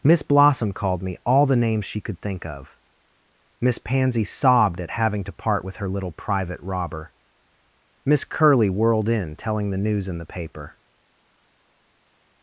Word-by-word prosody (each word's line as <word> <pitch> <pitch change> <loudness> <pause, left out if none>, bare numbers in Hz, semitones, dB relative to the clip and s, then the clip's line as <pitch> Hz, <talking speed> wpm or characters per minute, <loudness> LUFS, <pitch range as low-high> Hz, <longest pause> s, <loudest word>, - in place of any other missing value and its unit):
Miss 160 +2 +6
Blossom 145 -7 +4
called 95 -2 -3
me 95 -2 -6
all 135 +4 +5
the 135 -2 +2
names 110 -3 0
she 105 - -4
could 100 -4 -9
think 95 -4 -6
of; 70 -4 -12 0.8
Miss 125 0 +1
Pansy 130 -3 +1
sobbed 110 -6 +3
at 85 - -7
having 110 -3 -1
to - - -9
part 90 - -2
with 95 -1 -9
her 100 -3 -4
little 95 -2 -5
private 95 +1 -4
robber; 85 -4 -6 0.9
Miss 145 0 +3
Curly 140 -9 +4
whirled 110 +2 +1
in 95 -10 -2
telling 105 -2 -3
the 95 - -3
news 100 -1 -1
in 85 - -6
the 85 - -9
paper. 80 -4 -11
105 Hz, 160 wpm, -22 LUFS, 90-120 Hz, 0.9 s, Miss